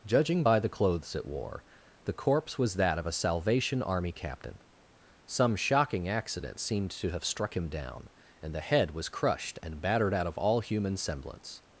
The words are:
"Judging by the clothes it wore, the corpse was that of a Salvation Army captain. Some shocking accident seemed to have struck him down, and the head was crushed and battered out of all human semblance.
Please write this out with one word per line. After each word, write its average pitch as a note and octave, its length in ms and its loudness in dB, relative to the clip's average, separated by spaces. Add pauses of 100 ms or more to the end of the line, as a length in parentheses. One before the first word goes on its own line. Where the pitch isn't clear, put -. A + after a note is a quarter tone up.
"Judging D3+ 400 4
by A2+ 200 6
the A2 80 0
clothes F2 460 2
it - 100 -4
wore, C2+ 400 -6 (400)
the - 80 -2
corpse - 460 0
was A2+ 160 2
that F2+ 240 4
of D#2+ 80 -4
a E2+ 60 -2
Salvation A2 720 2
Army F2+ 300 0
captain. B1+ 480 -10 (640)
Some A#2+ 320 2
shocking B2 500 2
accident F#2 540 -4
seemed G2+ 320 -2
to - 180 -4
have F2 140 -4
struck - 320 -4
him E2+ 120 -2
down, C2+ 420 -8 (320)
and D#2 120 -6
the D2+ 60 -2
head A2 300 2
was D#2+ 180 -6
crushed - 540 -2
and D#2 180 -8
battered G#2 320 2
out F2 140 2
of E2 100 -4
all A2 240 2
human G2+ 380 0
semblance. - 640 -8 (180)